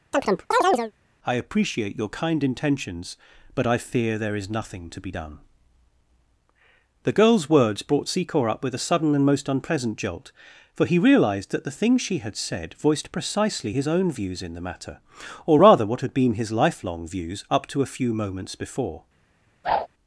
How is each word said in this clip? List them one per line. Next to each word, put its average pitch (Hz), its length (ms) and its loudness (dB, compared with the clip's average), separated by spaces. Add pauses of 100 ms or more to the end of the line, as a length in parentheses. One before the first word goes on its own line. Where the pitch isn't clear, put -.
(1200)
I 123 100 2
appreciate 120 640 0
your 104 120 -2
kind 160 340 -2
intentions, 131 720 -2 (380)
but 123 140 0
I 120 100 2
fear 113 400 -2
there 107 180 -4
is 101 140 -8
nothing 90 400 -8
to 92 120 -14
be 92 100 -10
done." 78 300 -10 (1600)
The 131 100 -2
girl's 208 360 4
words 120 340 4
brought - 240 0
Secor 160 420 -2
up - 140 -4
with 127 100 -4
a 123 120 -8
sudden 160 300 2
and 139 100 4
most 143 240 2
unpleasant 131 480 -2
jolt, 90 340 -8 (440)
for 151 120 2
he 175 120 2
realized 160 520 4
that - 140 -4
the 143 80 -6
thing 240 240 2
she 196 220 -4
had 107 180 -8
said - 420 -8
voiced 147 320 0
precisely 196 600 -4
his 135 180 -2
own 175 240 0
views 92 300 -6
in 87 120 -10
the 85 60 -12
matter, 87 380 -12 (480)
or 156 120 6
rather 165 300 8
what 113 140 -4
had 127 140 -6
been 127 200 2
his 107 160 -6
lifelong 110 560 -2
views 90 420 -8
up 139 200 0
to 139 140 -2
a - 140 -6
few 123 160 -2
moments 98 440 -6
before. 98 480 -8 (1040)